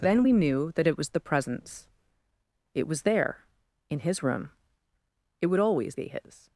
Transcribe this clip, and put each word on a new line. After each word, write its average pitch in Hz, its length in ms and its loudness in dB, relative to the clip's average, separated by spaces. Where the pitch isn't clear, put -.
Then 214 240 4
we 262 100 6
knew 151 440 2
that 165 100 2
it 156 100 2
was 151 120 -4
the - 180 -4
Presence. - 600 -4
It - 140 -2
was 156 160 -6
there, - 440 0
in 147 80 -2
his 175 240 -4
room. 127 300 -4
It 165 60 0
would 185 180 2
always 165 320 -2
be - 140 -8
his. - 360 -14